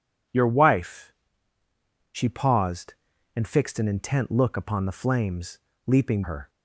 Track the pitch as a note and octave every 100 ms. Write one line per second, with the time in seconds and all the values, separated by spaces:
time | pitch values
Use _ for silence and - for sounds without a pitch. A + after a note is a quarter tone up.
0 | _ _ _ B2 A#2+ A#2+ D3+ G2+ F2 -
1 | - _ _ _ _ _ _ _ _ _
2 | _ - B2 - C3+ A#2 F#2 F2 - -
3 | _ _ _ - A2+ D3 C3 - G#2+ G2+
4 | - C#3 A2+ A#2 B2+ - - G#2 F#2+ -
5 | B2+ B2+ G#2 F2+ F2 - _ _ - C3+
6 | B2+ G#2 F2+ D2 - _